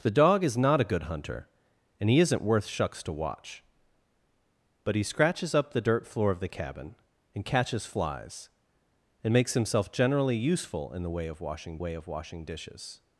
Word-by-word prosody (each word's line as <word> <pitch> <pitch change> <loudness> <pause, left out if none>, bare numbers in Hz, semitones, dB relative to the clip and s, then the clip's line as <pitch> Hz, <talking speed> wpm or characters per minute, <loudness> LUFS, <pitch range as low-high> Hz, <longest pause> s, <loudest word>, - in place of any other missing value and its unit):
The 115 - +1
dog 170 - +7
is 140 -8 +1
not 140 +5 +5
a - - +3
good 85 -3 -2
hunter, 80 -1 -8 0.5
and 105 - 0
he 130 +7 +7
isn't 165 -7 +4
worth 105 0 +2
shucks 105 - -3
to - - -6
watch - - -8 1.2
but 105 - -1
he 105 - +2
scratches 160 - +1
up 145 -1 +2
the 120 - 0
dirt 115 +1 +1
floor 105 -3 +1
of 90 - -5
the 95 - -4
cabin, - - -10 0.4
and 100 0 -7
catches 125 -4 0
flies, - - -6 0.7
and 110 - +1
makes 125 0 +4
himself 105 -5 +1
generally 130 0 +2
useful 160 - -2
in 90 -1 -7
the 85 - -5
way 85 -1 -5
of 80 -2 -11
washing 80 -2 -9
way 85 -1 -6
of 80 -1 -12
washing 80 +2 -9
dishes. - - -12
110 Hz, 185 wpm, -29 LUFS, 90-135 Hz, 1.2 s, dog